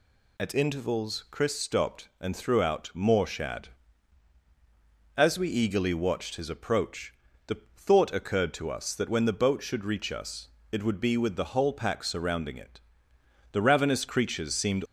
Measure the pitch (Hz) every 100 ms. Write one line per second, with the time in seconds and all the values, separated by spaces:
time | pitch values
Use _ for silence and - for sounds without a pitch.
0 | _ _ _ - 95 131 147 143 117 117
1 | 110 - - - 143 - - 107 80 -
2 | - _ 92 92 - 120 82 78 - 85
3 | 104 110 87 - 71 60 - - _ _
4 | _ _ _ _ _ _ _ _ _ _
5 | _ - 156 180 180 117 110 98 92 82
6 | 90 85 - - 80 80 - 107 87 -
7 | - _ _ _ - 107 _ - - 196
8 | 170 95 - 98 85 - 82 62 - -
9 | 92 113 113 92 127 143 - 127 101 107
10 | - 58 - - - - - 107 107 95
11 | 120 120 117 90 87 131 139 135 110 73
12 | - 87 85 85 73 62 50 - _ _
13 | _ _ _ _ - 104 113 143 139 127
14 | - 127 120 - 76 - 104 95 -